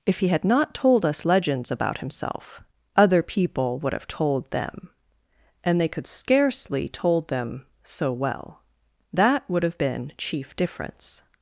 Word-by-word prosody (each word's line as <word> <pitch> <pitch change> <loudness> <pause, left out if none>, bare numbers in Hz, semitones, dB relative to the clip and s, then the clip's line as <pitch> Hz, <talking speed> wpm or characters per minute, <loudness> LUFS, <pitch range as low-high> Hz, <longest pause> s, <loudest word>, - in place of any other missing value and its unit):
If 195 -3 +1
he 190 -3 +2
had 160 -4 +1
not 245 +10 +3
told 255 -8 +4
us 150 +1 -1
legends 150 -8 +2
about - - -2
himself, - - -7 0.3
other 195 -3 +7
people 135 - -1
would 135 - -2
have - - -7
told 140 -5 -1
them, - - -5 0.7
and 175 0 +3
they 165 -1 +2
could - - -8
scarcely 265 - +1
told 170 -2 0
them 125 -1 -5 0.2
so 140 -6 -2
well: 135 +2 -5 0.5
that 235 - +4
would 175 -2 0
have 170 0 -1
been 135 -1 -3
chief 140 -4 -5
difference. 180 -1 -6
170 Hz, 150 wpm, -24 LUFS, 135-195 Hz, 0.7 s, other